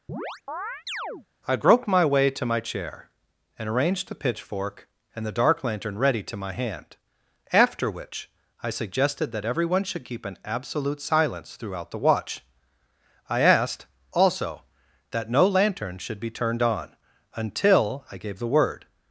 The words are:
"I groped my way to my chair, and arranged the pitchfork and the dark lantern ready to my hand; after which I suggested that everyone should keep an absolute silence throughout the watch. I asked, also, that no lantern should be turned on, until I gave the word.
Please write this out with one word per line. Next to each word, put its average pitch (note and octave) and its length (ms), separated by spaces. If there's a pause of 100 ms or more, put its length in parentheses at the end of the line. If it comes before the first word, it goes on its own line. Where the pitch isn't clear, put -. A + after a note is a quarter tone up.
(1500)
"I C3 120
groped G#3 300
my F#3 180
way C#3 240
to C3+ 160
my A#2 160
chair, - 480 (480)
and A2 100
arranged C#3+ 400
the - 80
pitchfork - 720 (260)
and A2 120
the G#2 120
dark C3+ 240
lantern G#2+ 360
ready A#2+ 260
to G#2+ 140
my F#2+ 160
hand; G2+ 420 (560)
after G3 380
which - 400 (320)
I A#2+ 80
suggested C3 600
that G#2+ 120
everyone E3 380
should E3 220
keep A#2 200
an G2 200
absolute C#3 580
silence C#3 540
throughout F#2 340
the A2+ 80
watch. C3 480 (840)
I A#2+ 120
asked, C3+ 480 (240)
also, E3 500 (480)
that A2+ 220
no D3 160
lantern F#3 500
should G#2 220
be A2+ 100
turned A#2 320
on, G#2 340 (380)
until A#2+ 760
I G2 60
gave F#2+ 200
the A#2 80
word. A#2 400 (240)